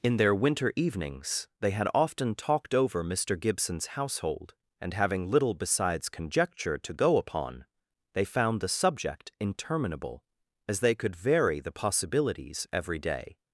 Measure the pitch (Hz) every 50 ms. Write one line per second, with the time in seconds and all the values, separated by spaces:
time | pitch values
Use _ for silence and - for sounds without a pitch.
0 | - 120 120 107 107 101 101 98 120 143 147 - 131 117 - - 165 170 123 95
1 | 80 71 69 67 71 - - - - _ _ _ - 101 95 107 104 - - 135
2 | 160 160 - - 135 117 104 - - - 151 151 - - 131 131 135 127 - 87
3 | 82 85 92 - - - 98 85 - 110 101 - - - 90 82 - - - 143
4 | 139 131 - - - 80 76 - - - _ _ _ _ _ _ - 90 85 104
5 | 101 95 95 92 90 92 110 147 139 120 101 78 95 - - - 98 90 82 80
6 | - - - - 82 78 - 156 175 175 _ - - 87 76 69 - - 82 -
7 | 127 165 160 113 - - - 80 69 62 64 65 - _ _ _ _ _ _ _
8 | _ _ _ 98 101 - - 127 117 113 113 104 95 92 - - - - 151 -
9 | - 73 69 - - - _ _ 104 101 98 - - - 160 160 135 92 78 67
10 | 73 65 60 64 _ _ _ _ _ _ _ _ _ - 104 90 120 120 117 -
11 | - 104 87 85 92 127 151 170 139 92 76 73 - 82 - - - 104 - -
12 | - 80 - 143 151 123 87 - 69 67 76 - - _ - 92 85 87 85 78
13 | 76 82 73 64 - - - _ _ _